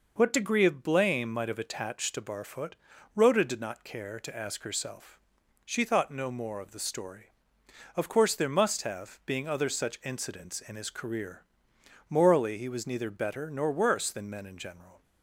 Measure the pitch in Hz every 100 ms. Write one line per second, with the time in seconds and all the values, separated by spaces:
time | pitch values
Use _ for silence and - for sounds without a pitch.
0 | _ - 233 262 196 214 185 139 156 165
1 | 202 135 117 117 113 110 113 - 110 -
2 | - - 104 104 101 - 160 - _ -
3 | - 208 226 226 139 120 110 117 - 123
4 | 101 113 - 120 104 - 110 101 113 98
5 | - - _ _ _ _ - - 226 214
6 | 143 139 131 123 113 104 92 107 - -
7 | 95 98 - _ _ _ _ - - -
8 | 165 226 220 - 147 151 214 - 113 92
9 | 101 - - 131 151 143 139 - 120 -
10 | 135 127 - 92 87 - - 107 107 -
11 | 117 113 95 90 _ _ _ _ - -
12 | _ 151 175 160 110 107 127 123 123 120
13 | 113 104 107 131 156 139 151 143 233 131
14 | - - 101 104 95 92 92 87 87 -
15 | _ _